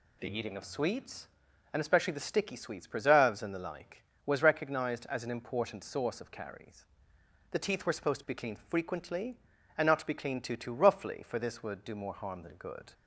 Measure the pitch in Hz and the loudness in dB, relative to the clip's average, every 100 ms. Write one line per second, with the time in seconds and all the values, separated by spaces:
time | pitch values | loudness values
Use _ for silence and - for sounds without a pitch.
0 | _ _ 95 107 107 98 - - 156 247 | _ _ -8 -6 -6 -8 -10 -2 -2 -2
1 | - - - _ _ _ _ 151 151 175 | -8 -16 -18 _ _ _ _ -4 4 4
2 | - 143 - 214 208 123 - 98 - 120 | 4 -6 -2 -2 -2 -10 -10 -10 -6 0
3 | 123 151 127 101 104 95 90 73 - - | 8 10 8 4 -6 -6 -8 -10 -16 -20
4 | _ _ - 139 156 147 139 135 123 117 | _ _ -2 6 6 6 -4 -2 0 -2
5 | - 127 117 120 - 123 110 104 - 143 | -4 -6 -4 -6 -2 -2 -2 -4 -6 -2
6 | 120 - - - 71 - - - _ _ | -2 -4 -14 -10 -12 -12 -18 -20 _ _
7 | - - _ _ _ 170 - 190 - 156 | -20 -20 _ _ _ -4 -2 -2 0 0
8 | 151 135 - 123 120 101 - 170 165 175 | 0 -2 -4 -6 -6 -8 -2 -2 0 -6
9 | - 175 240 240 _ _ _ - 160 156 | -4 -6 -6 -10 _ _ _ 2 4 4
10 | - 147 139 127 - 120 - 120 196 - | 2 -4 -2 -4 -4 -6 -6 6 6 6
11 | 107 50 - 120 117 - 110 95 - 104 | -8 -8 -6 -4 -4 -4 -8 -8 -8 -6
12 | 98 90 101 90 82 85 90 50 - - | -6 -6 -8 -8 -12 -10 -10 -10 -14 -20